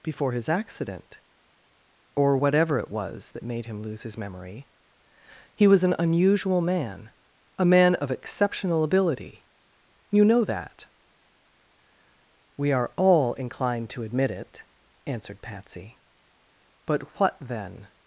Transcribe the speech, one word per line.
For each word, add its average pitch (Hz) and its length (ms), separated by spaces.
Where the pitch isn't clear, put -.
"Before 143 280
his 120 180
accident, 156 680
or 143 200
whatever 143 440
it 87 100
was 95 440
that - 100
made 117 240
him 107 160
lose 107 200
his 104 140
memory, 98 520
he 202 120
was 190 180
an 180 140
unusual 180 640
man, 123 480
a 185 60
man 180 320
of 127 140
exceptional 170 720
ability. 170 640
You 208 140
know 226 200
that." 90 420
"We 143 160
are 127 240
all 165 380
inclined 123 560
to 120 120
admit 123 280
it," - 340
answered 113 380
Patsy. 98 560
"But 151 160
what - 180
then?" 101 500